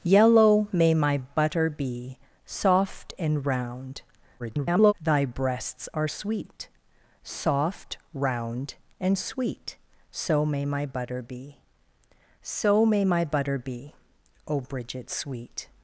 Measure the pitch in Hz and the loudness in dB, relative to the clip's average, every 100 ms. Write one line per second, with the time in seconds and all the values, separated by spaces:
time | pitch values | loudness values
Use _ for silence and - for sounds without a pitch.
0 | 170 196 226 226 220 214 208 175 165 160 | 6 6 8 8 6 4 2 2 4 4
1 | 147 143 127 - 156 170 160 147 135 120 | 2 0 -2 0 0 2 -2 -2 -6 -6
2 | 123 127 - _ - - 196 185 196 - | -10 -14 -20 _ -16 -2 2 2 0 -6
3 | - - 160 151 139 127 123 123 131 135 | -16 -4 -2 0 0 -2 -4 -8 -10 -12
4 | - _ _ _ 117 147 143 180 214 208 | -16 _ _ _ -6 -4 0 4 4 4
5 | 160 147 139 120 131 123 - - - 156 | 0 2 0 -2 -2 -2 -8 -12 -8 -4
6 | 151 - 196 220 - - - _ _ _ | -4 -4 -6 -6 -8 -16 -20 _ _ _
7 | _ _ - - 170 139 156 - - - | _ _ -16 -4 0 2 0 -4 -14 -16
8 | _ 139 135 120 117 120 139 - _ _ | _ -4 -2 -2 -4 -4 -6 -12 _ _
9 | 185 196 - - 247 123 - - _ _ | 0 0 -2 -4 -4 -4 -12 -16 _ _
10 | _ - - 151 151 139 143 143 143 131 | _ -10 0 2 2 0 -2 -2 -4 -4
11 | 123 127 120 127 139 143 _ _ _ _ | -4 -6 -8 -12 -12 -20 _ _ _ _
12 | _ _ _ _ - - 208 208 226 208 | _ _ _ _ -12 -2 2 4 4 4
13 | 190 175 165 147 139 139 127 120 143 _ | 2 2 2 0 0 -2 -4 -10 -12 _
14 | _ _ _ _ - 147 123 135 120 127 | _ _ _ _ -4 -4 -2 -8 -8 -10
15 | 120 - 143 123 123 - - _ | -8 -10 -8 -8 -8 -12 -14 _